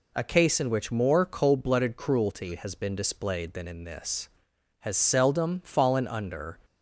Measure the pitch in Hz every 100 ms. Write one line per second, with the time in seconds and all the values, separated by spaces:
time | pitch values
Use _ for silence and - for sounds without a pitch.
0 | _ 127 123 170 165 - 135 110 - 117
1 | 127 165 185 - 143 139 123 127 123 -
2 | - 131 104 - 92 85 101 - 101 98
3 | 98 - 101 90 85 90 87 85 85 76
4 | - - - _ _ _ _ _ 110 101
5 | - 131 131 147 165 180 - - 131 131
6 | 113 110 98 80 78 - _ _